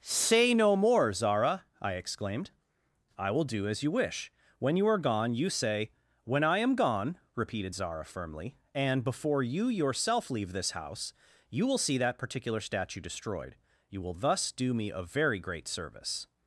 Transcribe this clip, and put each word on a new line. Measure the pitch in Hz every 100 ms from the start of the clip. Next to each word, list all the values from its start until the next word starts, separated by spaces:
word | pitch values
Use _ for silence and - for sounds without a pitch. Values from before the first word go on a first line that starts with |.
"Say | - - - 226 240
no | 233 214
more, | 196 214 233 120
Zara!" | 92 110 104 127 185 _ _
I | 101
exclaimed; | 92 - - 101 110 196 _ _ _ _ _ _ -
"I | 98
will | 127
do | 143 110 101
as | 110
you | 147
wish. | 220 202 - - _ _ _
When | 127 175
you | 214
are | 214
gone, | 139 107 117 117
you | 185
say" | - 117 107 107 _ _ _
"When | - 135
I | 156 185
am | 240 262
gone," | 175 104 117 180 _ -
repeated | 107 113 95
Zara | 90 90 80 76
firmly, | 92 85 78 101 - _
"and | 139 135 131
before | 123 - 151 143
you | 120 156 247
yourself | 214 139 127 - 233 -
leave | 120 95
this | 92 87
house, | 87 76 98 - _ _ _ _
you | 123 247
will | 262
see | - 131
that | 123 -
particular | 123 131 117 110
statue | - 101 92 98
destroyed. | 80 - 117 90 65 - _ _ _
You | 98
will | 90
thus | 85 135 185 -
do | - 127
me | 117 104
a | -
very | 85 139 151 104
great | 82 85 -
service." | - 80 58 - - - _